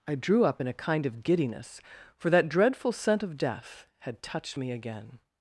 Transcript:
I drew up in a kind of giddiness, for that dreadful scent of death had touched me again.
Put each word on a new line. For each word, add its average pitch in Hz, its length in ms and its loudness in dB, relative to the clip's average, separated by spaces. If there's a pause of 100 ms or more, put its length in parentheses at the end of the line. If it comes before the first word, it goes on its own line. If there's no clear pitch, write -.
I 151 80 -2
drew 196 300 4
up 143 180 0
in 127 60 -2
a 123 60 -4
kind 156 320 -2
of 117 180 -4
giddiness, 160 580 -2 (360)
for - 120 -2
that 170 200 4
dreadful 226 420 2
scent 214 320 0
of 170 140 -10
death 117 500 -6 (120)
had - 240 -10
touched - 340 -8
me 127 160 -6
again. 113 480 -10 (220)